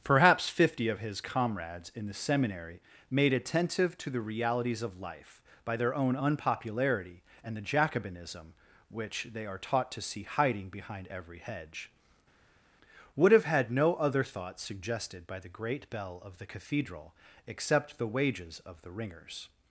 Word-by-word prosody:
Perhaps 160 +5 +8
fifty 160 -9 +3
of 110 -2 -1
his 105 -3 -6
comrades 85 -8 -3
in 110 -3 -8
the 100 - -9
seminary 95 - -1 0.3
made 140 +1 +5
attentive 175 +6 +1
to - - -6
the 125 -3 -3
realities 115 +1 -1
of 100 -6 -7
life 95 - -13 0.2
by 115 0 -2
their 120 0 +1
own 130 -3 +1
unpopularity 120 - -1 0.2
and 115 -1 -8
the 110 - -8
Jacobinism 100 - -1 0.4
which 110 +1 -6
they 110 -1 -8
are 95 -2 -8
taught 130 +5 0
to 110 - -8
see 100 0 -6
hiding 110 -5 +1
behind 100 -1 -11
every 85 -3 -12
hedge, - - -10 1.2
would 185 +9 +7
have 225 -7 +10
had 135 -7 +2
no 155 +7 +4
other 145 -3 +2
thought 95 -7 -9
suggested 100 -3 -6
by 95 +1 -9
the 95 - -16
great 115 +9 -6
bell 95 -6 -9
of 100 -3 -17
the - - -13
cathedral 105 - -5 0.3
except 145 0 0
the 120 - -2
wages 110 - -2
of 90 -4 -18
the 90 - -16
ringers. 95 -7 -10
115 Hz, 160 wpm, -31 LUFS, 95-135 Hz, 1.2 s, have